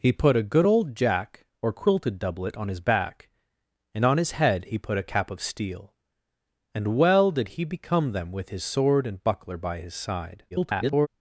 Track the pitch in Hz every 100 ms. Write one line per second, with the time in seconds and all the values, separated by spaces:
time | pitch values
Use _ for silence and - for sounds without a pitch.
0 | 127 123 147 123 104 156 185 226 170 113
1 | 120 92 101 - _ _ - - - 196
2 | - 98 95 87 92 117 101 90 87 107
3 | 87 - - _ _ _ _ _ _ 110
4 | 123 143 170 - 147 95 - 107 - 101
5 | 92 104 95 95 - - 101 90 98 _
6 | _ _ _ _ _ _ _ 110 104 117
7 | 170 190 196 143 107 - 165 175 - 175
8 | 143 98 85 95 90 95 - - 135 139
9 | 123 95 113 104 - 87 87 87 87 -
10 | - 92 85 - _ - 180 190 127 143
11 | 147 _